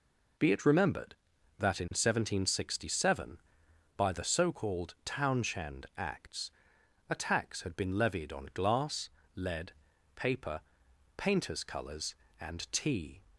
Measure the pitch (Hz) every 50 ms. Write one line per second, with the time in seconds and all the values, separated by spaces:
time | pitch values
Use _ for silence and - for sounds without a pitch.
0 | _ _ _ _ _ _ _ _ 147 160 196 - - 151 147 156 202 165 85 -
1 | 60 - - _ _ _ _ _ _ _ _ - 107 98 87 - 90 87 - -
2 | - 117 107 117 110 - 104 98 95 - - - 95 - - - - - - -
3 | - 185 180 - 78 62 - - _ _ _ _ _ _ - _ _ _ _ -
4 | 101 95 90 87 85 - - - 180 175 151 - - 104 92 87 87 - - _
5 | _ - - 139 143 139 131 123 113 - - 95 82 73 67 67 67 - _ -
6 | 98 73 - - - - - - - - _ _ _ _ _ _ _ _ _ _
7 | _ - 165 - - - 202 135 - _ - - - 90 76 - - 92 92 101
8 | 117 113 - 90 76 69 71 71 69 71 _ - 92 101 113 131 147 147 - -
9 | - - - _ _ _ _ 92 92 92 85 80 85 - - - _ _ _ _
10 | _ _ _ - - 127 131 - - - 76 78 _ _ _ _ _ _ _ _
11 | _ _ _ - - 190 202 180 - - 80 71 - - - 69 64 67 76 78
12 | - - - _ - _ _ - 82 78 82 85 - - - - - 156 135 95
13 | 78 67 71 - - - -